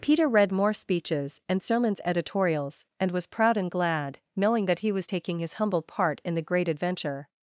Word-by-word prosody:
Peter 305 +2 +4
read 205 -6 +5
more 200 +3 +3
speeches 160 -8 -2
and 185 +1 0
sermons 230 -1 +1
editorials, 170 -4 -1 0.2
and 190 -1 +2
was 180 -1 -2
proud 225 0 +3
and 185 -3 -1
glad, 165 -6 -1
knowing 210 +2 +2
that 180 -2 +2
he 215 -1 0
was 190 -3 -3
taking 175 -1 -3
his 165 -1 -5
humble 210 -6 0
part 160 -2 -1
in 175 -2 -3
the 165 - -1
great 180 +2 0
adventure. 150 -3 -3
180 Hz, 195 wpm, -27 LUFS, 165-205 Hz, 0.2 s, read